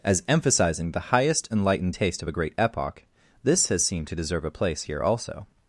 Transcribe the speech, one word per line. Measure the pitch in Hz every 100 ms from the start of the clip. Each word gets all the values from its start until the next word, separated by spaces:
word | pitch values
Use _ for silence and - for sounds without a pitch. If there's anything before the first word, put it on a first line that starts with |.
As | 101 95 -
emphasizing | 156 143 - 87 78 85
the | 80 -
highest | 123 143 160 -
enlightened | 110 98 98 92
taste | - 98 -
of | 78
a |
great | 80 78 -
epoch | 117 - 69 - _ _ _ _
this | 127 180 -
has | 90
seemed | - 87 76
to |
deserve | 80 78 85
a | 78
place | - 98 76
here | - 73
also. | 85 117 - - - _